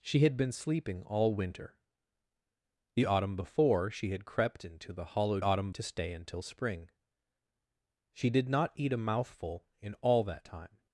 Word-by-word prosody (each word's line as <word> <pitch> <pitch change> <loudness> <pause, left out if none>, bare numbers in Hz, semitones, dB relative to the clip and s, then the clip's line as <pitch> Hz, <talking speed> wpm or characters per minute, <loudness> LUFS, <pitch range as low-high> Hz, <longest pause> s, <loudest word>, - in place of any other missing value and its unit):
She 145 - +2
had 150 -2 +7
been 130 0 +1
sleeping 120 - -3
all 110 +1 +2
winter. 95 -3 -6 1.2
The - - +5
autumn 100 0 +2
before 95 - +3
she 110 -1 -5
had 95 +1 -5
crept 115 0 -1
into 85 0 -13
the 90 -1 -9
hollow 105 +3 0
autumn 95 0 +2
to 115 - -8
stay 90 -5 -4
until 85 +1 -9
spring. 95 -6 -6 1.2
She 125 - 0
did 130 +1 +3
not 145 +5 +2
eat 140 -3 0
a - - 0
mouthful 110 -7 -3
in 105 -1 -10
all 120 -2 +5
that 100 - -8
time. 90 +5 -16
105 Hz, 165 wpm, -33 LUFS, 90-120 Hz, 1.2 s, had